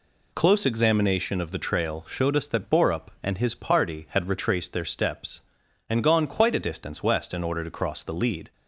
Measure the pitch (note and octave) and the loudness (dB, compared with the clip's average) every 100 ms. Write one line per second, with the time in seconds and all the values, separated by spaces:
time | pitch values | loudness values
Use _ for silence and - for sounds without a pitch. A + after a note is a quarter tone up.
0 | _ _ _ - F3 G#3 C3 A2+ A2+ G#2+ | _ _ _ 2 4 4 2 4 4 6
1 | G2+ F#2+ - F#2+ E2 F2+ - F#2 E2 D#2 | 4 2 0 -2 -2 -4 -2 0 0 -4
2 | - - C3 C#3+ - A2 - E3 C#3 E2 | -8 0 0 0 0 -4 2 2 4 2
3 | - - - F#2+ A#2+ - - E3+ F#2+ D#2 | -4 -6 -4 0 -2 -2 0 2 2 -4
4 | D2+ G2 F2+ F#2+ - F#2 - F2+ E2 - | -2 -2 0 -2 0 -2 -2 -4 -4 -2
5 | G2 D2+ - - _ _ _ _ _ A2+ | -2 -2 -12 -14 _ _ _ _ _ 0
6 | C3 E3 D3+ - A3+ D3+ E2+ D2+ D2+ D2+ | 2 2 0 0 0 2 -4 -6 -10 -4
7 | G#2+ G2 - F2 E2+ E2 D#2+ - F2 D2 | 0 0 -2 -4 -2 -4 -6 -4 -4 -4
8 | - E2 A#2 E2 - _ | -6 -2 -2 -2 -10 _